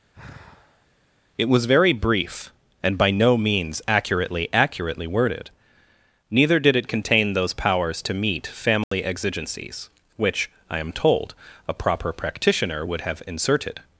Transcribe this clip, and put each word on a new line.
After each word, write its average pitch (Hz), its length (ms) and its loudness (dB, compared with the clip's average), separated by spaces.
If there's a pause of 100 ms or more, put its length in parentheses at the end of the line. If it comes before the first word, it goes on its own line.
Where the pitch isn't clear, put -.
(1400)
It 113 140 0
was 123 160 4
very 156 280 6
brief, 110 600 -2 (300)
and 95 120 2
by 98 140 4
no 113 260 4
means 101 520 -2
accurately 90 680 0
accurately 85 540 0
worded; 104 420 -2 (800)
neither 151 300 4
did 139 160 4
it 120 120 -2
contain 107 460 2
those 92 200 0
powers 90 500 0
to 101 100 -4
meet 98 320 -4
family 107 580 -2
exigencies, - 880 -8 (260)
which - 360 0 (180)
I 80 80 -4
am 80 140 -4
told - 420 0 (340)
a - 60 -4
proper 85 380 -2
practitioner 82 760 -2
would 85 180 -4
have 82 260 -8
inserted. 98 520 -2 (220)